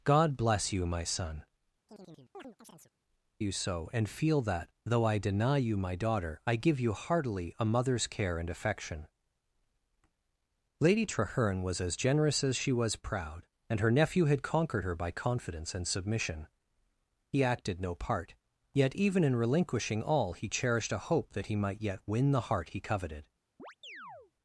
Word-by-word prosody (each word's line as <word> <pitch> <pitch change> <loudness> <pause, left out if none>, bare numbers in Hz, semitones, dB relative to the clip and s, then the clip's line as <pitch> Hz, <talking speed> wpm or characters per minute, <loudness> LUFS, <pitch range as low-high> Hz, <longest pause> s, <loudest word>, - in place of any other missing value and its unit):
"God 150 0 +6
bless 110 -5 +2
you, 90 -3 -1
my 85 -1 -3
son! 80 -3 -3 1.9
You 105 -3 -3
so, 90 -3 -3
and 110 -4 0
feel 150 +8 +2
that, 90 -7 -3 0.2
though 115 +1 +3
I 110 -1 +3
deny 105 +8 +2
you 115 -6 +1
my 90 -1 -3
daughter, 90 -6 -2
I 115 -1 +2
give 145 +3 +2
you 115 -3 +1
heartily 110 - -2
a 115 - 0
mother's 120 +1 +2
care 90 -6 -3
and 85 +1 -5
affection." 80 -2 -5 1.7
Lady 195 +8 +5
Treherne 100 - 0
was 90 0 -2
as 90 -1 -1
generous 145 +2 +3
as 130 -2 +2
she 135 - +1
was 115 -4 +1
proud, 90 -5 -7 0.2
and 115 -2 -1
her 115 +1 +4
nephew 160 +7 +5
had 145 0 +3
conquered 150 - 0
her 90 -2 -3
by 85 +1 -4
confidence 95 -7 -4
and 90 -3 -5
submission. 95 -6 -2 0.8
He 140 -2 +3
acted 110 -7 -1
no 90 -2 -4
part, 85 - -4 0.4
yet, 135 -1 +4
even 195 -1 +3
in 130 -5 +3
relinquishing 115 -4 +1
all, 140 - +1
he 85 +5 -8
cherished 115 0 +1
a - - -4
hope - - 0
that 100 -2 -6
he 110 - -3
might 100 0 -2
yet 100 -3 -4
win 125 +7 +2
the 130 -4 +1
heart 85 -8 -2
he 100 - -7
coveted. 85 -8 -5
110 Hz, 160 wpm, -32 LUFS, 90-130 Hz, 1.9 s, God